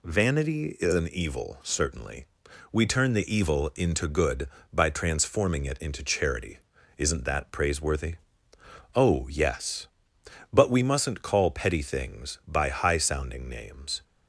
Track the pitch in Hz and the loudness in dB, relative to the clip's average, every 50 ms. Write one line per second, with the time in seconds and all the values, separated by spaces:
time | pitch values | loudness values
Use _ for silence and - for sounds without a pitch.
0 | - 85 80 101 107 127 139 156 156 156 156 151 151 78 - - - 85 85 87 | -8 0 2 2 4 4 2 2 0 0 -2 -4 -4 -6 -4 0 2 2 2 2
1 | 82 80 - 90 85 76 65 62 50 50 50 - - - - - 80 67 60 60 | 0 -2 -2 -4 -4 -2 -4 -6 -8 -8 -12 -12 -6 -6 -2 -2 -2 -2 -4 -10
2 | 53 50 52 60 64 _ _ _ _ - - - - - - 110 113 107 - 131 | -12 -12 -12 -14 -16 _ _ _ _ -20 -20 -20 -16 -2 2 2 2 4 4 2
3 | 131 131 117 104 92 - 107 107 98 82 73 71 73 76 - - 90 85 82 - | 2 2 2 0 0 0 0 0 2 2 2 0 0 -2 -2 -2 -2 0 0 0
4 | 87 78 73 87 82 69 62 65 67 - - - - _ - 87 82 80 76 - | -2 0 2 2 2 2 0 -2 -6 -8 -10 -20 -20 _ 2 2 2 2 2 0
5 | 95 85 80 76 - - - 110 101 92 82 71 69 67 65 - - 78 69 - | -2 0 0 0 -2 -2 0 -2 0 0 0 -2 -2 -4 -6 -6 -6 -8 -8 -6
6 | 71 - - - - 71 62 58 - - - - _ _ _ _ _ _ _ - | -4 -4 -2 0 0 -2 -2 -4 -8 -12 -16 -18 _ _ _ _ _ _ _ -2
7 | 73 76 82 69 58 - 67 69 65 _ - - 73 71 71 71 76 78 78 73 | 0 0 0 0 -2 -2 -4 -4 -6 _ -4 -2 -2 -2 -2 -2 -2 -2 -2 -2
8 | 78 80 82 - _ _ _ _ _ _ - _ - - - - - _ - 117 | -2 -6 -8 -10 _ _ _ _ _ _ -20 _ -20 -20 -20 -20 -20 _ 2 4
9 | 135 120 80 65 62 64 71 76 73 67 - - - - - - - _ _ _ | 4 6 4 2 -2 -6 0 0 0 0 0 -4 -8 -8 -8 -8 -10 _ _ _
10 | _ _ _ _ _ - - - - _ - - 139 127 123 127 127 131 139 143 | _ _ _ _ _ -20 -20 -20 -16 _ 6 6 6 8 6 2 4 4 2 0
11 | - 135 107 - - - - 101 95 85 - - - 98 87 78 69 - - 65 | 0 -2 -4 -6 -2 2 4 4 4 4 2 2 0 2 2 2 -2 -2 -4 -4
12 | 65 - - 53 - - - - _ - 78 78 76 69 - - - 87 85 82 | -4 -4 -10 -10 -10 -12 -12 -12 _ -2 0 0 0 0 0 0 2 2 2 2
13 | - - 73 69 67 62 60 62 64 62 60 57 55 50 55 65 67 69 - - | 2 0 -2 -2 -4 -6 -8 -8 -10 -10 -10 -12 -12 -14 -16 -14 -8 -8 -8 -8
14 | - _ _ _ _ | -10 _ _ _ _